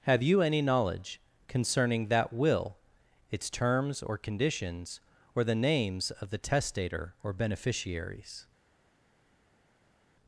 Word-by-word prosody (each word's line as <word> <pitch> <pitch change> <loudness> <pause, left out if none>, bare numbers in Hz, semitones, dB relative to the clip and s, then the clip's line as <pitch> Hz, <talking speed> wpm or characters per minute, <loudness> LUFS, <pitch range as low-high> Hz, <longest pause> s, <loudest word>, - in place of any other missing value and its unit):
Have 125 -2 +5
you 185 +7 +6
any 155 -3 +3
knowledge 125 -8 0 0.3
concerning 120 -3 +2
that 115 0 +3
will, 115 - +2 0.5
its - - -4
terms 130 +3 +1
or 110 -1 -4
conditions, 100 - -3 0.4
or 120 - +3
the 115 0 +1
names 110 - +1
of 105 - -11
the 105 - -4
testator 90 -11 -2
or 100 -1 -5
beneficiaries?" 105 -4 -4
115 Hz, 110 wpm, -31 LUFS, 100-130 Hz, 0.5 s, you